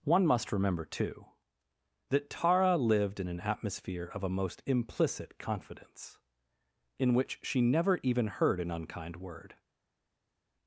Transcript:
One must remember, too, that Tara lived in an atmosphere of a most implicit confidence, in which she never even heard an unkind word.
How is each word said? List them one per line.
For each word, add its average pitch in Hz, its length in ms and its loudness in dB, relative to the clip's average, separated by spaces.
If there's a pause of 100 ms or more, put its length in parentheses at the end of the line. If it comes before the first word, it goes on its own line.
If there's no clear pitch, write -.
One 180 220 4
must 127 260 2
remember, 95 340 2
too, - 420 -4 (800)
that 143 200 0
Tara 185 480 4
lived 104 420 2
in 90 80 -2
an 87 120 -4
atmosphere 95 720 -4
of 101 100 -4
a 92 60 0
most 95 360 -2
implicit 127 720 -2
confidence, - 840 -10 (760)
in 123 160 2
which - 300 0
she - 180 -2
never 165 420 2
even 120 240 2
heard 104 320 2
an 87 120 -2
unkind 85 460 -6
word. 85 380 -12 (1120)